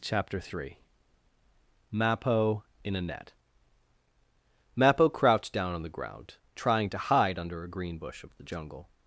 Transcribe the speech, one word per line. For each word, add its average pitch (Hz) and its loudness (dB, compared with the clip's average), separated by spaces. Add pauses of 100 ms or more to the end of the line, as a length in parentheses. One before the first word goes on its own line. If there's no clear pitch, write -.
CHAPTER 101 -2
three 73 -8 (1160)
MAPPO 110 2 (200)
IN 98 -4
A 95 -2
NET - -10 (1400)
Mappo 139 6
crouched 117 2
down 92 -2
on 82 -6
the 82 -8
ground, 58 -12 (180)
trying 110 0
to - -6
hide 98 2
under 85 -8
a 85 -12
green 87 -6
bush 80 -10
of - -18
the - -18
jungle. 76 -10 (160)